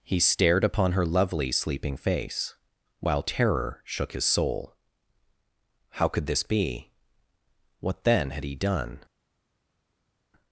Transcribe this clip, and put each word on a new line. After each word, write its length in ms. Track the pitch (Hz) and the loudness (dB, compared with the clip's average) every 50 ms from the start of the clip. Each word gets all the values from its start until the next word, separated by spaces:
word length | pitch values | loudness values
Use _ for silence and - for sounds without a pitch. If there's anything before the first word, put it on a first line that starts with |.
| _ | _
He 160 | - 98 87 | 0 0 2
stared 440 | - - - - 95 85 87 95 110 | 2 2 2 4 4 4 6 4 2
upon 300 | 104 - - 95 90 87 | 2 2 2 2 4 4
her 120 | 95 90 | 2 2
lovely 460 | 80 82 92 95 90 92 78 69 65 | 2 2 2 2 2 0 -2 -2 -2
sleeping 460 | - - - - 71 67 - 71 69 | -2 -4 -2 -2 -4 -2 -2 -4 -4
face, 580 | 65 - 92 90 76 58 - - - - - - _ _ _ _ _ _ _ _ _ | -2 -2 -2 -2 -2 -4 -6 -6 -8 -8 -8 -10 _ _ _ _ _ _ _ _ _
while 240 | - 85 76 73 - | -2 0 0 0 -2
terror 580 | - - - 123 110 82 65 60 - - - _ | -4 0 2 2 2 2 0 -2 -4 -8 -12 _
shook 300 | - - - 71 - - | -10 -6 -6 -6 -4 -4
his 120 | 67 - | -4 -2
soul. 500 | - - - 80 69 60 50 - - _ _ _ _ _ _ _ _ _ _ _ _ _ _ _ _ _ _ _ _ _ _ _ _ | 0 0 2 0 0 -2 -4 -6 -10 _ _ _ _ _ _ _ _ _ _ _ _ _ _ _ _ _ _ _ _ _ _ _ _
How 160 | - - 82 | -2 0 0
could 180 | 82 - - 76 | 2 2 0 -2
this 180 | 73 73 - - | 0 -2 -2 -2
be? 480 | - 107 107 92 69 62 58 - _ _ _ _ _ _ _ _ _ _ _ _ _ _ _ _ _ _ _ | 0 0 0 0 0 -2 -6 -12 _ _ _ _ _ _ _ _ _ _ _ _ _ _ _ _ _ _ _
What 240 | - 92 92 _ _ | -4 -4 -4 _ _
then 280 | 117 120 95 71 67 | 2 2 2 2 -2
had 120 | 69 69 67 | -4 -6 -6
he 120 | 71 69 | -6 -4
done? 440 | 65 95 98 98 78 60 58 60 - - _ _ _ _ _ _ _ _ _ _ _ _ _ _ _ _ _ _ _ _ _ _ _ _ _ _ _ _ _ | -2 -2 0 0 -2 -2 -6 -10 -14 -18 _ _ _ _ _ _ _ _ _ _ _ _ _ _ _ _ _ _ _ _ _ _ _ _ _ _ _ _ _